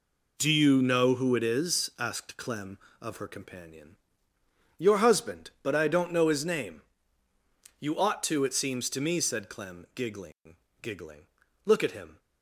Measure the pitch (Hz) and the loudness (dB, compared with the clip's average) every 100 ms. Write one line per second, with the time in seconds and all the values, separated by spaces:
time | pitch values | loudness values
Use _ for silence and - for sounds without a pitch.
0 | _ _ _ _ 147 151 147 135 127 127 | _ _ _ _ 2 6 6 6 4 4
1 | 127 123 131 120 113 120 175 160 - - | 4 4 2 2 2 0 0 -2 -4 -6
2 | 117 - - - - 110 95 98 - _ | -6 -6 -12 -12 -8 -8 -10 -14 -20 _
3 | 117 101 101 104 95 92 85 80 76 _ | -14 -10 -12 -12 -16 -16 -18 -20 -20 _
4 | _ _ _ _ _ _ _ _ 175 208 | _ _ _ _ _ _ _ _ 4 6
5 | 233 185 - 85 - _ 139 147 156 170 | 6 4 0 -12 -16 _ 0 2 2 2
6 | 175 170 160 147 160 165 101 78 _ _ | 0 2 4 2 0 -4 -6 -12 _ _
7 | _ _ _ _ _ _ - _ 143 165 | _ _ _ _ _ _ -20 _ -6 0
8 | 202 - - 151 135 - 139 127 117 135 | 0 0 -2 0 0 -2 -4 -4 -4 -4
9 | 151 170 - 113 101 - 95 90 87 - | -2 -2 -2 -4 -8 -14 -14 -14 -16 -8
10 | 120 101 85 - 80 82 _ _ 120 95 | -6 -8 -14 -18 -20 -20 _ _ -12 -10
11 | 80 73 _ _ _ _ 196 214 143 107 | -12 -18 _ _ _ _ 0 2 2 -4
12 | 82 78 _ _ | -18 -20 _ _